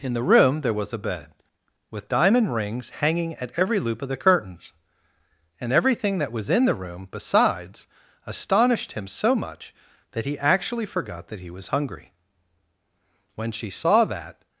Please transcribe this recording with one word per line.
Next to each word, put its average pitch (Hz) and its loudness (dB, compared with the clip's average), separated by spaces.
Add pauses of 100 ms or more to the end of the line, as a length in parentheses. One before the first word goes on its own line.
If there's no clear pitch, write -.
In 127 -4
the 120 -2
room 156 6
there 123 2
was 104 -2
a 113 -4
bed, 92 -6 (600)
with 107 -8
diamond 170 2
rings 110 -2
hanging 165 -2
at 120 -8
every 196 0
loop 117 -2
of 127 -6
the 131 -2
curtains, 104 2 (840)
and 120 -2
everything 196 2
that 139 -2
was 110 -4
in 226 4
the 202 2
room 92 -6
besides 98 0 (400)
astonished 220 0
him 98 -6
so 240 0
much 87 -8 (380)
that 110 -4
he 143 -4
actually 190 0
forgot 101 -8
that 101 -10
he 90 -10
was 92 -10
hungry. 123 -4 (1200)
When 110 -4
she 107 -6
saw 196 2
that 90 -8 (180)